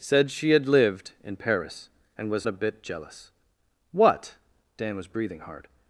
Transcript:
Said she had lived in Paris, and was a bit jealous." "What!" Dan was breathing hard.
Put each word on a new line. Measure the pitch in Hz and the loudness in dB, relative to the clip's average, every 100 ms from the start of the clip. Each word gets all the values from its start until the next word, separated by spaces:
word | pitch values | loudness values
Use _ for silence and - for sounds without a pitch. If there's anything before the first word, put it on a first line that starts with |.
Said | - 143 143 | 2 2 2
she | - 156 | 0 2
had | 156 135 | 2 6
lived | 139 110 92 - _ | 6 6 2 -16 _
in | - | -14
Paris, | 98 117 101 80 - - _ _ - | -8 -2 -2 -2 -16 -20 _ _ -10
and | 107 | -6
was | 104 113 | -4 -4
a | |
bit | 98 107 - | -4 -6 -6
jealous." | - 85 76 - - _ _ _ _ _ _ | -12 -12 -12 -20 -20 _ _ _ _ _ _
"What!" | 175 214 98 - _ _ _ _ - | 4 4 4 -10 _ _ _ _ -8
Dan | 110 | -8
was | 98 90 | -6 -8
breathing | 113 110 82 | -6 -6 -8
hard. | - 73 - _ | -16 -18 -20 _